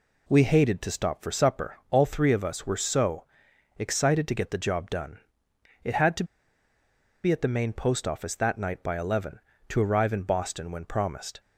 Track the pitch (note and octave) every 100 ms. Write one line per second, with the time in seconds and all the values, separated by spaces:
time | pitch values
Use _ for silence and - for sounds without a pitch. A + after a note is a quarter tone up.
0 | _ _ _ C#3 C3+ D#3 C#3 F#2 - -
1 | F2+ D2+ E2+ - C#3 - - - _ B2+
2 | C#3+ - D3 A2 F2+ - - F#2+ - C#3
3 | G#2 D#2+ _ _ _ _ _ - - -
4 | C3+ D#3 D#3 A#2 G2 F#2+ G2 F2 F2 F2+
5 | D2 D2 _ _ _ _ _ _ A#2 -
6 | D#3 E3+ F3 _ _ _ _ _ _ _
7 | _ _ F3 D#3+ B2+ A#2+ A#2 - B2+ B2+
8 | - D#2 E2 - A2+ A2 F#2+ - F2+ E2+
9 | F2 G#2+ F#2+ - _ _ _ B2 G2+ G#2+
10 | A2 G#2+ F#2+ F#2 F2+ - E2+ E2+ E2+ A2
11 | G2 C2+ - - _